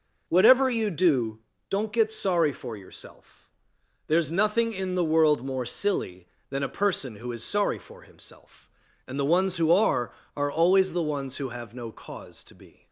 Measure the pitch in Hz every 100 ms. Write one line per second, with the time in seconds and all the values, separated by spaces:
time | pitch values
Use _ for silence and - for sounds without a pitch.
0 | _ _ _ 170 214 254 262 233 214 151
1 | 180 135 113 110 _ _ _ 196 214 233
2 | 214 - 196 175 156 127 127 107 92 -
3 | 101 - - - _ _ _ _ _ _
4 | - 160 143 170 208 233 226 190 190 180
5 | 160 160 156 143 135 131 120 - 202 175
6 | 101 90 - _ _ 139 135 - 202 -
7 | 127 104 120 117 - 208 190 110 - 98
8 | 90 82 - 85 - - _ _ _ _
9 | - 139 139 175 190 - 160 180 208 131
10 | 117 - _ - 143 147 175 190 190 170
11 | 151 143 135 123 131 120 113 120 117 -
12 | - 127 92 87 - 92 90 78 _